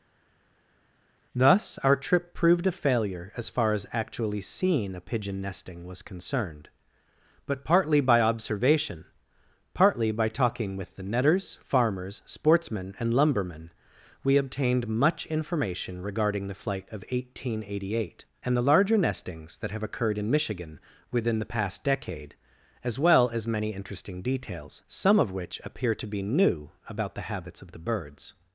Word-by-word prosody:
Thus 135 - +5
our 135 +1 +7
trip 175 +5 0
proved 170 +2 +4
a 190 - +3
failure 105 - -1
as 120 - 0
far 110 -3 +1
as 105 -1 -1
actually 110 -2 -2
seeing 115 - +1
a 90 - -9
pigeon 100 +1 -4
'nesting' 95 -3 -6
was 90 +1 -7
concerned; 90 - -4 0.8
but 140 -1 -3
partly 155 -4 +4
by 120 -3 +6
observation, 115 - +2 0.7
partly 130 - +4
by 110 +1 +1
talking 110 -4 0
with 95 -2 -9
the 95 - -9
netters, 140 - +2
farmers, 100 -6 0
sportsmen, 110 - +1
and 115 0 0
lumbermen, 95 - +1 0.5
we 135 +1 +5
obtained 125 -3 +1
much 130 +9 +2
information 145 - -3
regarding 100 -1 -1
the 95 - -9
flight 95 -3 -5
of 105 -3 -9
eighteen 125 -2 -4
eighty 100 0 -5
eight, 110 -7 -4 0.2
and 125 0 +1
the 120 +3 +1
larger 195 +9 +6
nestings 80 - -2
that - - -5
have 110 0 -5
occurred 110 0 -1
in 105 +2 -2
Michigan 90 - -1 0.3
within 115 -2 +1
the 110 - -2
past 105 -5 -2
decade, 90 - -2 0.5
as 120 0 -1
well 140 -6 +6
as 115 -1 -3
many 110 -1 -1
interesting 95 -1 -8
details, 95 - -5
some 200 +2 +4
of 110 - +3
which 95 -2 -6
appear 120 -4 -2
to 105 - -7
be 100 -1 -4
new 100 - +1 0.2
about - - -4
the - - -7
habits - - -6
of - - -15
the - - -14
birds. 80 -6 -5
110 Hz, 155 wpm, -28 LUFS, 95-135 Hz, 0.8 s, our